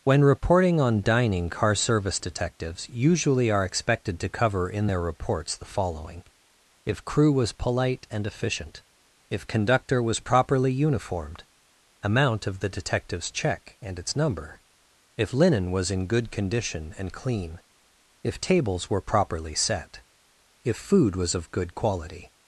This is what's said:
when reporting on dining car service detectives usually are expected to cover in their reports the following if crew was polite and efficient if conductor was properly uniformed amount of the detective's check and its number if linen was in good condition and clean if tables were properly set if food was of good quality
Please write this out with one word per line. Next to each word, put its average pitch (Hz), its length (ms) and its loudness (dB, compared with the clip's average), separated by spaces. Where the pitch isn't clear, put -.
when 139 200 6
reporting 170 580 4
on 113 220 2
dining 110 480 2
car 107 240 2
service 104 440 0
detectives 85 720 -8
usually 131 600 2
are 101 120 2
expected 95 560 -2
to 98 100 -4
cover 98 380 0
in 104 200 -2
their 95 160 0
reports 85 560 -4
the - 80 -16
following 85 580 -6
if 104 180 -4
crew 151 300 4
was 127 180 2
polite 127 580 -2
and 104 160 -4
efficient - 580 -6
if 104 160 -6
conductor 123 560 0
was 113 200 -2
properly 127 500 2
uniformed 101 720 -2
amount 113 460 2
of 98 140 -6
the 101 80 -2
detective's - 600 -4
check - 520 -4
and 95 180 -8
its - 160 -8
number 107 460 -4
if 110 160 -2
linen 123 360 4
was 92 220 0
in 92 160 -2
good 113 240 0
condition 92 680 -4
and 92 140 -8
clean 92 480 -6
if - 160 -4
tables 113 500 0
were 98 120 0
properly 87 520 0
set - 460 -4
if 117 140 0
food 120 400 4
was 90 180 -2
of 87 160 -4
good 87 240 -4
quality 87 560 -4